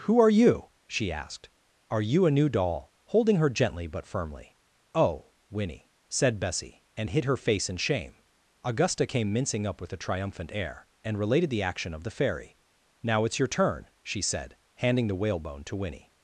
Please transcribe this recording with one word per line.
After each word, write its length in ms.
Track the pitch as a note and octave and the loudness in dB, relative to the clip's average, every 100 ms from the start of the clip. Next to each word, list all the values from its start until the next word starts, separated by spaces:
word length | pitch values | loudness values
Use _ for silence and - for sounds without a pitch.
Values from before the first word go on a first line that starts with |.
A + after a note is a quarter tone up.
"Who 140 | - A#3+ | 4 6
are 120 | A3 | 8
you?" 380 | G#3+ A#3 - - _ _ | 8 6 4 -6 _ _
she 240 | - G2 | -4 -4
asked. 380 | D2+ - - - _ _ _ _ | -4 -10 -16 -18 _ _ _ _
"Are 100 | A2+ | -2
you 240 | G#2+ D#3+ | 2 4
a 60 | F3 | 4
new 180 | C#3+ D3+ | 4 4
doll?" 420 | A2+ F2+ D#2 - _ | 2 0 -2 -8 _
holding 300 | _ G#3+ A3+ | _ 2 4
her 160 | G3 D#3 | 4 2
gently 340 | A2 A#2+ E2 | 2 0 0
but 220 | E2+ E2+ - | -8 -8 -6
firmly. 500 | G2 D#2+ C#2 - _ _ _ _ | -6 -6 -10 -18 _ _ _ _
"Oh, 380 | D#3+ B2 D2 - _ _ | 0 2 0 -12 _ _
Winnie!" 400 | G2+ F#2+ B1+ _ _ _ | -6 -6 -8 _ _ _
said 300 | - C3 G#2+ | 0 0 2
Bessie, 440 | F#2 - F2 _ _ - | -4 -4 -8 _ _ -8
and 140 | G#2+ | -2
hid 140 | A#2+ | 0
her 120 | B2 B2+ | 0 0
face 320 | - G2+ - | 2 0 0
in 80 | F2+ | -4
shame. 380 | - C#3 C#2+ _ _ _ _ _ | -2 -2 -4 _ _ _ _ _
Augusta 400 | B2+ A2+ F3+ - | -6 0 0 0
came 300 | C3+ B2+ G#2 | 0 0 0
mincing 320 | A2 C#3 A2 G#2 | 0 0 -2 -4
up 160 | F2+ | -6
with 100 | F2+ | -10
a 60 | F#2 | -8
triumphant 560 | - F#2 G2 - E2 | -4 -4 -4 -8 -8
air, 340 | G#2 E2+ - _ _ | -6 -6 -8 _ _
and 160 | A2 G#2 | -6 -2
related 300 | G#2 C#3+ F3 | 2 2 2
the 140 | A2+ | 0
action 300 | F#2 - F2+ | -2 -4 -8
of 100 | D#2+ | -8
the 120 | D#2+ - | -10 -2
fairy. 400 | C3 D2+ A1+ _ _ _ _ _ | -2 -2 -10 _ _ _ _ _
"Now 220 | A2+ A2 A2+ | -2 0 0
it's 120 | - | 0
your 100 | C3 | -2
turn," 420 | - F#3 D2 G1+ _ | 2 0 0 -10 _
she 200 | - G2+ | -10 -6
said, 340 | - E2+ C2 - _ - | -4 -4 -8 -18 _ -2
handing 320 | B2 B2 A2+ | 0 2 0
the 120 | F#2 | 0
whalebone 460 | G#2+ F2+ D#2 C#2+ D2+ | 0 -2 -6 -12 -10
to 100 | G2 | -6
Winnie. 380 | F#2 C2+ _ _ | -6 -8 _ _